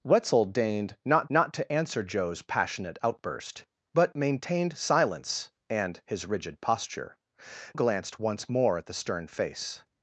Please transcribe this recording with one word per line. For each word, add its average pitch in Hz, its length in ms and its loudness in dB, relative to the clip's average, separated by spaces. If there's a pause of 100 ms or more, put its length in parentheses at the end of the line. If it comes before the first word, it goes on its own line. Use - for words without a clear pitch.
Wetzel 135 420 6
deigned 104 600 0
not 147 240 4
not 160 240 4
to - 160 -4
answer 147 320 0
Joe's 90 400 -2
passionate 90 600 -4
outburst, - 640 -6 (280)
but 170 220 4
maintained 147 640 -2
silence 123 760 0 (180)
and 98 360 -2
his 98 200 -4
rigid 90 360 -6
posture. - 560 -4 (540)
Glanced 104 460 0
once 107 320 -2
more 120 280 4
at 82 80 -8
the 90 80 -12
stern 85 340 -4
face. - 560 -6 (180)